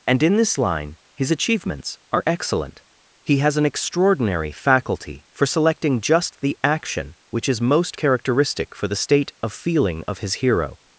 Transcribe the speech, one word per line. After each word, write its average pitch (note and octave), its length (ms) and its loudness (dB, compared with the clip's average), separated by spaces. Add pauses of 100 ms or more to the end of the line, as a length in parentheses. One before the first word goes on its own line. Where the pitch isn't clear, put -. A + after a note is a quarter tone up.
And B2 180 2
in F#3 140 4
this A3 200 2
line D#2+ 400 -2 (180)
his C3+ 160 -2
achievements D3+ 640 -4 (140)
are B2 140 0
excellent. F#2 580 -4 (420)
He C#3+ 140 2
has D3 180 2
an D3+ 80 2
extraordinary B2+ 840 0
faculty F#2 840 -2
for - 140 0
selecting D3+ 540 0
just - 400 0
the C#3 220 -4
action C#3+ 540 -4 (140)
which A#2 180 -2
is A2+ 120 0
most C#3 380 2
characteristic C3 800 0
for - 120 -4
the F#2+ 100 -2
state - 360 2 (100)
of G#2+ 100 -4
feeling G#2 540 0
of G2 120 -6
his G2 160 -6
hero. F2+ 440 0 (200)